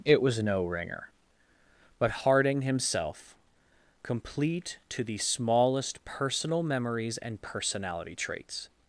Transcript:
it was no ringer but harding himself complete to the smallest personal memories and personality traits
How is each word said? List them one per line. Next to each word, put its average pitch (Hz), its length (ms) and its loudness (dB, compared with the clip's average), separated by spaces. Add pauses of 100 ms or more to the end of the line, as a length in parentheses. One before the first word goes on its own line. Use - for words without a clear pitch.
it 147 180 8
was 120 200 2
no 101 220 2
ringer 87 460 -4 (880)
but 113 120 2
harding 135 520 4
himself 123 720 -2 (640)
complete 147 760 -4 (120)
to - 140 -4
the 107 140 -4
smallest 123 880 2
personal 156 580 -2
memories 117 540 -2
and 113 240 -8
personality 90 760 -6
traits - 540 -8 (200)